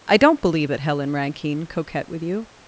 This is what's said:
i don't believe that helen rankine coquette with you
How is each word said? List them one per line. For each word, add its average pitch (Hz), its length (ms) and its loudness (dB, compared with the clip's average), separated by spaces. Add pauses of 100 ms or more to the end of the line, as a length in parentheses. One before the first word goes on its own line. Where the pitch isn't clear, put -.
i 196 100 6
don't 294 240 6
believe 160 280 0
that 135 140 -2
helen 143 320 -2
rankine 147 540 -4
coquette - 420 -6
with 165 140 -8
you 196 260 -6 (180)